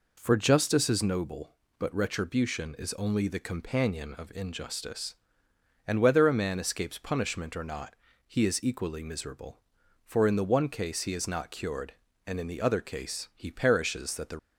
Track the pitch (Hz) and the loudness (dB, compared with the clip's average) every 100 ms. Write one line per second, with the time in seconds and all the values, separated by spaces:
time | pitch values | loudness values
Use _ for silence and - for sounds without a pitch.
0 | _ _ - 117 - 143 - 151 - 107 | _ _ 4 4 8 6 6 2 4 2
1 | 101 92 85 73 76 _ _ _ - 92 | 2 0 -2 -8 -12 _ _ _ -4 -2
2 | 101 - 87 127 120 - 80 - 92 - | -2 -2 -2 0 0 -2 -8 -8 -8 -4
3 | 104 104 98 98 - 87 - 127 123 80 | 0 2 0 -2 -6 -8 -2 0 0 -2
4 | 73 71 85 - 95 82 - - - - | -8 -10 -12 -8 -8 -8 -8 -8 -8 -8
5 | - - _ _ _ _ _ _ - 107 | -10 -12 _ _ _ _ _ _ -4 4
6 | 123 143 156 123 98 92 85 - 85 - | 6 6 6 4 0 0 -4 -4 -6 -6
7 | - 143 101 - 80 87 80 76 67 _ | -4 -2 -2 -4 -6 -6 -6 -8 -10 _
8 | _ _ _ - 104 - 127 123 90 78 | _ _ _ 2 2 2 -2 -2 -4 -4
9 | 78 78 69 67 - - _ _ _ _ | -8 -8 -10 -12 -14 -16 _ _ _ _
10 | _ 117 107 101 95 131 151 - 85 - | _ 4 6 4 4 4 4 -2 -4 -2
11 | - 90 90 87 - - 87 67 67 _ | -2 -2 -2 -4 -6 -8 -6 -4 -8 _
12 | _ _ - 92 85 87 123 98 - 71 | _ _ -8 -6 -6 0 0 0 -2 -8
13 | 67 - - _ 85 - 131 101 80 - | -6 -8 -10 _ -10 0 4 4 2 -4
14 | 64 - 78 78 _ | -6 -6 -8 -10 _